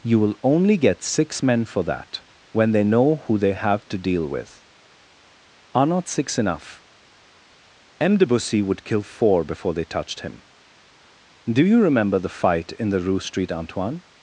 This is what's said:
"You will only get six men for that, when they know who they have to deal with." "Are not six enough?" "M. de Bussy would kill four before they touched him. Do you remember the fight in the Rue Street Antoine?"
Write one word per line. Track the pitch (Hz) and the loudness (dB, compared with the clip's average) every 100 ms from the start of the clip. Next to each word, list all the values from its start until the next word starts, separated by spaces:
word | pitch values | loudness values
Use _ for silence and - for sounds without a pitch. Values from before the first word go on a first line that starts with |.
"You | 117 113 | 2 2
will | 107 104 | 2 0
only | 131 160 196 208 | 0 2 2 4
get | 120 90 | 2 2
six | - - 156 - | -4 -2 -2 -2
men | 135 117 | 0 0
for | 113 104 | -2 -4
that, | 82 64 - - _ _ _ | -4 -6 -10 -16 _ _ _
when | 110 110 | 0 2
they | 107 | 2
know | 104 113 139 156 - | 2 4 2 0 -2
who | 107 | 0
they | 98 | 0
have | 95 107 101 _ | 0 -2 -2 _
to | 98 | -6
deal | 95 87 78 | -2 -2 -2
with." | 67 58 - _ _ _ _ _ _ _ _ _ _ _ | -6 -10 -20 _ _ _ _ _ _ _ _ _ _ _
"Are | 123 | 0
not | 143 180 - | 2 0 -4
six | - 139 - | -6 -4 -2
enough?" | 101 80 - - _ _ _ _ _ _ _ _ _ _ _ _ | -2 -4 -10 -20 _ _ _ _ _ _ _ _ _ _ _ _
"M. | 165 208 | 0 2
de | |
Bussy | 160 120 - 107 | 2 2 0 0
would | 98 92 | 0 -2
kill | - 110 | -2 -4
four | 104 - 110 92 | -4 0 2 2
before | 76 78 95 | 0 -4 -4
they | 82 | -4
touched | 80 87 76 - | -4 -6 -8 -12
him. | - - _ _ _ _ _ _ _ _ _ _ - | -12 -14 _ _ _ _ _ _ _ _ _ _ -2
Do | 117 | 2
you | 180 233 | 4 4
remember | 190 131 101 95 | 4 4 2 0
the | 90 | -2
fight | - 98 85 85 | -2 0 0 -4
in | - 110 | -6 -2
the | 98 | 0
Rue | 90 95 | 0 -2
Street | - - 90 | -4 -6 -4
Antoine?" | 82 82 - 95 170 _ _ | -6 -8 -6 -6 -8 _ _